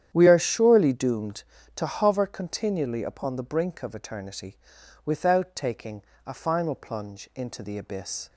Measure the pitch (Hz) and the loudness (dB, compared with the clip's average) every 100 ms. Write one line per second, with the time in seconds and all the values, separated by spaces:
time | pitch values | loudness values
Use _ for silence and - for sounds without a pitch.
0 | _ 165 175 175 - - 226 226 156 127 | _ 6 8 8 4 4 6 6 6 2
1 | 127 113 107 - - - - - 147 - | 0 0 -4 -10 -20 -20 -20 -8 -8 2
2 | 208 202 196 - 175 - 214 185 131 117 | 2 2 -2 -4 -10 -4 -2 -2 -2 -2
3 | - - 139 127 127 151 175 - 117 107 | -6 -6 -6 -6 -4 -2 -2 -6 -10 -10
4 | - 107 98 - 95 - _ - - - | -10 -10 -10 -12 -14 -18 _ -20 -20 -12
5 | - 151 180 185 185 - 131 113 110 107 | -6 -2 2 2 0 -6 -6 -6 -12 -14
6 | _ _ - - 165 170 165 135 - 110 | _ _ -14 -8 -2 -2 -2 -6 -8 -8
7 | 104 98 - - 123 - 104 104 - 98 | -8 -14 -16 -10 -10 -10 -10 -10 -8 -10
8 | - - - | -10 -12 -12